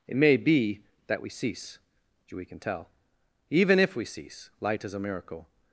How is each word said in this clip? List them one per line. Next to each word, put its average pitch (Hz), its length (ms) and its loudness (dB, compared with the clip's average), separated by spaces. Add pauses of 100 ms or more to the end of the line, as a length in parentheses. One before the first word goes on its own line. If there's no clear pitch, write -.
It - 100 -4
may 143 200 6
be, 110 440 2 (260)
that 98 140 -2
we - 80 -10
cease; - 500 -8 (520)
we 90 140 -10
can 85 140 -16
tell. 87 300 -8 (600)
Even 185 300 4
if 190 160 2
we 110 100 -4
cease, - 460 -16 (100)
light 104 240 -4
is 98 80 -8
a 101 60 -8
miracle. 87 480 -8 (260)